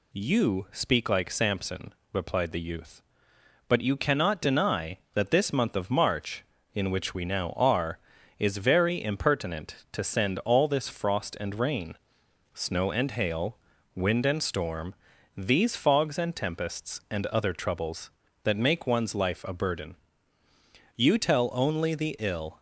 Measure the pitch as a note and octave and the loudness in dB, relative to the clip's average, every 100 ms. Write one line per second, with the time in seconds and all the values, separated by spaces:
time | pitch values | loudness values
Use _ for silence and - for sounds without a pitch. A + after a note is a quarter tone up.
0 | _ G2+ G#2+ A3 D#3 F#2+ F2+ - - B2 | _ -6 0 2 4 0 -4 -8 2 2
1 | - G2 F2+ - G#2+ G2 - F#2 - _ | 4 0 0 0 0 0 -4 -10 -12 _
2 | _ G2 - F#2 E2+ F2 E2 E2 - - | _ -6 -2 -2 -2 -4 -6 -8 -10 -20
3 | _ _ _ _ _ _ _ A#2+ B2 C#3 | _ _ _ _ _ _ _ 2 4 0
4 | - C#3+ F3 G3+ D3 C3+ G3 G2 D#2+ F#2 | 0 2 2 0 0 2 2 -2 -4 -10
5 | _ - G#2 F3 - C#3 A2+ G2 F2+ C3+ | _ -2 2 2 2 0 0 -2 0 2
6 | C#3+ D#2 - - _ _ _ G#2+ F#2+ F#2+ | 2 0 -6 -12 _ _ _ -2 0 0
7 | - F#2 F2 G2 F2 - C3 G2+ E2 - | -2 -6 -2 -2 -4 2 2 4 0 -6
8 | _ - - _ G#2 G2 G#2+ E3 E3+ F3 | _ -20 -20 _ 0 2 4 4 4 -2
9 | G#2+ G2+ D3+ D3 F#2+ D#2+ E2 - _ - | -4 0 2 2 -2 -6 -8 -16 _ -6
10 | G2+ - G2+ F#2 A2 B2 D3 C#3 - - | -2 0 0 0 2 4 4 0 -4 -4
11 | G#2 G2+ - - G#2 G2+ C3 B2+ D#2+ - | 0 0 -2 -8 -8 -2 -2 -2 -6 -12
12 | _ _ _ _ _ - - F2+ F#2+ F#2 | _ _ _ _ _ -10 -4 0 0 0
13 | C3+ G#2+ F2+ E2 F#2 - _ _ _ - | -2 -2 -2 -2 -4 -8 _ _ _ -2
14 | F#2+ A#2 C3+ D#3 - G2 E2+ D#2+ E2+ - | 0 2 0 -2 -4 -2 -2 -4 -8 -10
15 | _ _ _ - F#2+ C#3+ A#3 - D3+ C#3+ | _ _ _ -8 2 2 2 2 4 4
16 | D#3 D3 E3+ - F#2+ F2 E2+ - - - | 2 -2 -4 -2 -4 -2 -6 -6 -12 -14
17 | _ G#2 G2 A2+ G2+ F2 - F2 E2 E2 | _ -4 0 0 0 -2 -4 -2 -4 -6
18 | - _ _ _ G#2+ G#2 B2 E3+ - A#2 | -14 _ _ _ -2 2 2 2 2 0
19 | A2 G#2 F#2 E2+ - F2+ F#2+ E2 D#2 F2 | 0 0 -2 -2 -8 -2 -2 -2 -8 -14
20 | _ _ _ _ _ _ _ - _ - | _ _ _ _ _ _ _ -20 _ 2
21 | B2+ A3 - C3+ A#2+ B2 C#3 D#3 D#3+ D#3 | 4 4 4 4 2 2 0 2 -2 -2
22 | D#3 C#3 G#2+ E2+ D#2 - | -4 -2 -4 -2 -6 -10